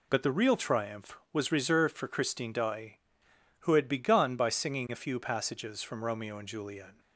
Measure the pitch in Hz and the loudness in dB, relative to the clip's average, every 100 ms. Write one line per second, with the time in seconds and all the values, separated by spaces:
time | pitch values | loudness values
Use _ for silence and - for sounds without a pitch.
0 | _ 135 147 143 254 233 - 120 104 104 | _ 0 2 2 4 2 2 0 0 -10
1 | - - _ 151 131 156 131 160 156 - | -14 -20 _ -2 0 0 2 2 2 -2
2 | - - 135 - 117 113 110 107 110 - | -6 -2 -2 -2 -4 -2 -2 -2 -10 -18
3 | _ _ _ _ _ _ - 156 131 135 | _ _ _ _ _ _ 4 4 4 -2
4 | 127 220 135 127 117 - 156 139 123 123 | 4 6 4 2 0 2 -2 -4 -4 -6
5 | 143 123 - 113 - 113 113 104 - 113 | -4 -4 -2 -4 -4 -6 -8 -10 -8 -4
6 | 113 113 107 104 101 110 101 101 95 104 | -2 -4 -6 -8 -8 -8 -8 -10 -14 -20
7 | _ | _